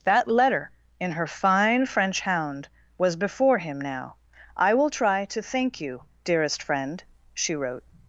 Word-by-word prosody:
That 220 Hz, +6 st, +4 dB
letter, 250 Hz, +3 st, +3 dB, 0.3 s
in 180 Hz, 0 st, -3 dB
her 165 Hz, 0 st, -3 dB
fine 205 Hz, +9 st, +3 dB
French 195 Hz, -7 st, 0 dB
hound, 155 Hz, -7 st, -3 dB, 0.3 s
was 180 Hz, -1 st, +2 dB
before 255 Hz, +6 st, +3 dB
him 145 Hz, -6 st, -7 dB
now. 135 Hz, -2 st, -8 dB, 0.4 s
"I -, -, +4 dB
will 290 Hz, +4 st, +4 dB
try 200 Hz, -7 st, +1 dB
to 220 Hz, +2 st, -6 dB
thank 255 Hz, +1 st, -3 dB
you, 130 Hz, -5 st, -9 dB, 0.2 s
dearest 160 Hz, -4 st, 0 dB
friend," 145 Hz, +3 st, -4 dB, 0.3 s
she 170 Hz, -, -1 dB
wrote. 130 Hz, -4 st, -6 dB
185 Hz, 155 wpm, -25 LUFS, 150-225 Hz, 0.4 s, That